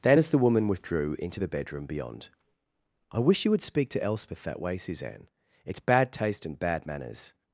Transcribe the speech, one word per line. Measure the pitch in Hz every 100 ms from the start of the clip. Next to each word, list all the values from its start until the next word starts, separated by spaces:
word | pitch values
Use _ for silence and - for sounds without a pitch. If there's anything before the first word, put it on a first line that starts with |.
Then | 123 147
as | 156
the | 147
woman | 123 113 107
withdrew | 95 - 82 76 73
into | 85 -
the | 90
bedroom | 73 71 73
beyond, | 73 76 60 57 - _ _ _ _ _ _ _ _
"I | 113
wish | 131 196
you | 214
would | 214
speak | - 151 131
to | -
Elspeth | 101 110 - -
that | - -
way, | 87 92
Suzanne. | - 80 62 52 - _ _ _
It's | - -
bad | - 123 127
taste | - 107 101
and | 82 -
bad | 87 82
manners." | - 73 62 55 - _ _